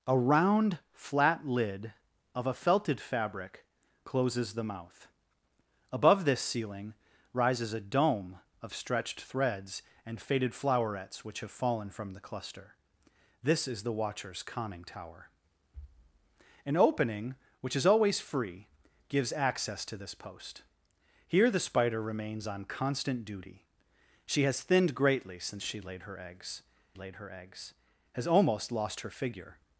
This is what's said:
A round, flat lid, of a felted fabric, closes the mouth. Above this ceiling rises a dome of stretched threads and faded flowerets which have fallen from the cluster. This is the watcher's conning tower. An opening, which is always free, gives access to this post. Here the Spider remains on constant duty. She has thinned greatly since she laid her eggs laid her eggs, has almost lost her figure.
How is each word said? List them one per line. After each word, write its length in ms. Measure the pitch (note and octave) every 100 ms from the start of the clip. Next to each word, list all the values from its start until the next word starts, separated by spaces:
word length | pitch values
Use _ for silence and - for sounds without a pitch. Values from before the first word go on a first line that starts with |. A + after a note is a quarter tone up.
| -
A 100 | C3
round, 600 | B2 D3+ F#3 G#3+ A3 E3+ _
flat 520 | - - C#3 D3 E3
lid, 480 | D3 B2 G#2+ G2 A2 - _ _ _
of 140 | B2 B2
a 80 |
felted 440 | B2 - G3 G3+ B2
fabric, 640 | - B2 G#2+ G2 F#2 - _ _ _ _
closes 520 | - C3 B2+ A#2+ A2
the 80 | G#2+
mouth. 440 | A2 F#2+ F2 - - _ _ _ _ _ _ _ _
Above 320 | B2+ D3 G3
this 160 | D#3 B2
ceiling 540 | - A#2+ G#2+ G2 G#2 - _ _ _
rises 380 | B2 B2 B2 A2+
a 80 | A2
dome 560 | G2+ C3 D#3 A2 F#2 F#2 _ _
of 100 | A2
stretched 480 | - - A#2+ - -
threads 600 | - C3 C3 G2 G2 - _ _
and 140 | A2+ A2+
faded 340 | - C3+ B2+
flowerets 640 | - C#3 B2+ A2 G2+ F#2+ -
which 240 | A2 -
have 100 | G#2+
fallen 400 | - B2 A#2 G2+
from 220 | - G2+
the 60 | F#2+
cluster. 540 | - G#2 - - F#2 _ _ _ _ _ _ _
This 240 | C3+ D#3 -
is 160 | G#2+
the 80 | A2
watcher's 500 | A2 G#2+ - G2 F2
conning 440 | - - A2 F2
tower. 440 | F2+ G#2 E2+ E2 - _ _ _ _ - - - - _ _ _ - -
An 120 | C#3+ D#3
opening, 580 | A#3 D#4+ B2 G#2 A#2 C3 _ _
which 140 | C3
is 100 | C#3
always 340 | E3 A3 G#3 G3
free, 460 | - C#3+ G#2 F2+ - _ _ _ _
gives 260 | C#3 A#2+
access 520 | D#3 C3+ - - G2+
to 120 | - G#2
this 180 | G2
post. 480 | - G2+ F#2 - - _ _ _ _ _ _ _
Here 240 | F3 A#3+
the 80 | G3
Spider 420 | - C3+ A#2+ A2+
remains 460 | A2 A2 G#2+ A2 G#2+
on 180 | G2+
constant 580 | G2 - C3+ C#3 - B2+
duty. 420 | G#2 G2 F#2+ G2 _ _ _ _ _ _
She 180 | - D3+
has 180 | C#3 B2+
thinned 340 | - F#3 F3+
greatly 420 | B2+ C#3 C3+ F#2+ F2+
since 260 | - G2+
she 160 | - G#2+
laid 240 | F#2 F#2
her 160 | G2+ F#2
eggs 440 | F2+ F2+ - - _ _ _
laid 240 | F#2+ F#2+ F#2+
her 160 | G2+
eggs, 420 | F#2 F#2 - - _ _ _ _
has 160 | - A#2+
almost 420 | E3+ D#3+ G#2+ -
lost 300 | A#2 G#2+ -
her 100 | G#2
figure. 460 | - C3 G2+ D#2 - _